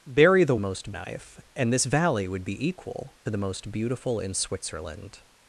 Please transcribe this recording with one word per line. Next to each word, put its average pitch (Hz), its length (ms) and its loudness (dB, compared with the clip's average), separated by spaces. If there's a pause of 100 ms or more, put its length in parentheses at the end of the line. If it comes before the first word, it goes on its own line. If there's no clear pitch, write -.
Bury 165 360 8
the 135 140 4
most 98 360 -4
knife, - 540 -12 (140)
and 120 180 2
this 127 120 2
valley 131 420 2
would 92 160 -4
be 101 240 -4
equal - 480 -8 (120)
the 107 80 -2
most 98 360 -4
beautiful 117 480 -2
in 95 140 -4
Switzerland. - 880 -8 (300)